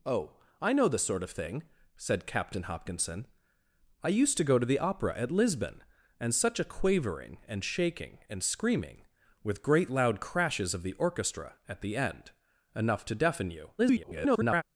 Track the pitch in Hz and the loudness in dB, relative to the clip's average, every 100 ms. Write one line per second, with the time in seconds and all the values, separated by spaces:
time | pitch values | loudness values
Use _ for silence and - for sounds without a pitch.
0 | 135 117 76 - _ _ 196 277 226 110 | 0 0 -2 -14 _ _ 2 4 4 4
1 | - 95 90 - 80 123 - _ _ - | 0 -2 -2 -6 -6 -6 -10 _ _ -14
2 | - 101 - 113 87 98 87 85 - 85 | -2 -2 0 -4 -4 -6 -6 -8 -8 -6
3 | - 85 127 _ _ _ _ _ _ _ | -4 -6 -12 _ _ _ _ _ _ _
4 | 160 208 277 - 147 127 120 139 170 190 | 0 2 2 2 4 4 4 2 0 -2
5 | 95 - 123 180 240 143 80 - - _ | -4 -2 -2 2 2 0 -6 -8 -20 _
6 | _ _ 120 117 233 233 - - 190 190 | _ _ -2 2 0 0 -4 0 2 2
7 | 117 73 58 - - 104 - - 175 170 | 0 -4 -10 -18 -8 -6 -4 -2 -2 -2
8 | 64 - - 98 - - 226 214 76 - | -14 -14 -12 -4 -4 0 0 0 -2 -12
9 | - _ _ _ 107 101 - 156 170 131 | -20 _ _ _ -4 -2 4 4 4 2
10 | 123 104 - 175 170 - 92 92 90 - | 2 2 -2 0 0 0 -2 -2 -6 -2
11 | 175 175 - - 76 - - 92 98 110 | -2 0 -4 -6 -12 -16 -14 -8 -4 -2
12 | 120 65 - _ _ _ _ 113 113 104 | -2 -4 -18 _ _ _ _ -2 0 0
13 | - 110 165 - 92 80 76 - 254 240 | -2 0 0 0 -6 -6 -14 0 2 2
14 | - - 285 220 120 170 - | 0 -2 2 4 4 2 0